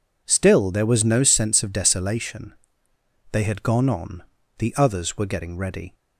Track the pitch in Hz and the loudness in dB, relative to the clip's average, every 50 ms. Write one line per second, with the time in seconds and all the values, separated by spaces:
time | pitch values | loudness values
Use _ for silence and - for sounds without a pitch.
0 | _ _ _ _ _ - - - - 190 214 147 101 95 90 104 110 110 123 113 | _ _ _ _ _ -2 -2 4 6 6 6 6 4 0 0 0 2 2 2 4
1 | 107 113 110 120 139 - - - 113 107 - - - 101 98 104 90 - - 92 | 4 4 4 4 4 4 2 2 2 0 0 -2 -2 -2 -6 -2 0 0 0 0
2 | 90 98 110 117 - - - 101 - - - _ _ _ _ _ _ _ _ _ | -2 -4 -4 -4 -6 -8 -12 -14 -16 -16 -18 _ _ _ _ _ _ _ _ _
3 | _ _ _ _ _ - - 107 104 101 107 - - - 113 120 131 135 110 85 | _ _ _ _ _ -6 -4 -2 -2 -2 -4 -4 -2 0 0 2 2 0 0 -2
4 | 85 - - 87 - _ _ _ _ _ _ - 110 117 - - 143 127 101 90 | -6 -12 -14 -16 -18 _ _ _ _ _ _ -6 -6 -4 2 2 2 2 2 -2
5 | 85 - - - 104 98 101 85 82 82 87 87 95 92 92 87 87 85 _ _ | -6 -6 -6 -6 -4 -4 -4 -6 -6 -8 -8 -6 -6 -6 -6 -10 -12 -14 _ _
6 | _ _ _ | _ _ _